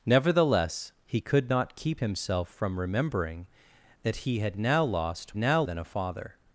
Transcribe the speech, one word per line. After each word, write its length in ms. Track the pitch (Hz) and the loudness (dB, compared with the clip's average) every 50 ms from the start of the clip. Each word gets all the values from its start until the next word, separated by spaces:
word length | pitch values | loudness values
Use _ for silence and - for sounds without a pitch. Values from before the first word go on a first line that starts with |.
| _ | _
Nevertheless, 880 | 110 120 135 135 175 165 170 165 147 120 92 82 82 - - - - _ _ _ | 6 4 6 6 4 4 4 6 6 6 4 4 2 -2 -10 -12 -14 _ _ _
he 160 | _ - 113 | _ -4 -4
could 280 | - - - 143 131 123 | 0 2 2 2 2 2
not 260 | 131 127 123 - - | 0 0 0 -2 -8
keep 260 | - - 156 160 - | -6 -4 -4 -4 -2
himself 500 | 127 104 95 - - - 95 90 87 - | -2 -4 -4 -4 -4 -2 -2 -2 -2 -4
from 300 | - - 110 98 92 90 | -6 -4 -4 -2 -2 -2
remembering 680 | 90 90 92 - 151 151 107 95 85 80 82 85 87 - _ _ _ _ _ - _ _ - _ | -4 -2 -2 -2 -2 -2 -2 -2 -2 -2 -6 -10 -14 -16 _ _ _ _ _ -20 _ _ -20 _
that 140 | - 113 110 | -4 -4 -4
he 220 | - - 131 120 107 | -2 -2 -2 0 0
had 200 | 107 104 92 101 | 0 -2 -2 -2
now 260 | 107 120 143 160 160 | 0 0 2 2 2
lost 500 | 127 98 85 82 82 80 - - - - | 0 0 -2 -2 -2 -4 -6 -12 -10 -6
now 260 | 104 113 131 151 165 | -2 0 2 2 2
than 160 | 151 95 85 85 | 0 -2 -4 -6
a 60 | 85 | -8
father. 500 | - - 101 92 92 87 98 98 - - _ _ _ | -6 -4 -4 -4 -4 -6 -8 -12 -12 -16 _ _ _